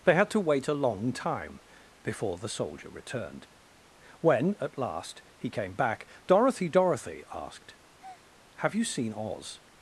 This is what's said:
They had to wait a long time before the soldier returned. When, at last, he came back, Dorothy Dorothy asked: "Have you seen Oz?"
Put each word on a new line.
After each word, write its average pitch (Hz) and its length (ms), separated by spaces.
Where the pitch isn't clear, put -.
They 170 120
had 202 160
to 214 80
wait 151 280
a 151 60
long 123 400
time 92 480
before 104 340
the 107 120
soldier - 400
returned. 78 580
When, 160 400
at - 180
last, 90 440
he 131 120
came 98 260
back, 113 320
Dorothy 196 440
Dorothy 143 600
asked: - 440
"Have 156 160
you 226 120
seen 117 260
Oz?" 104 480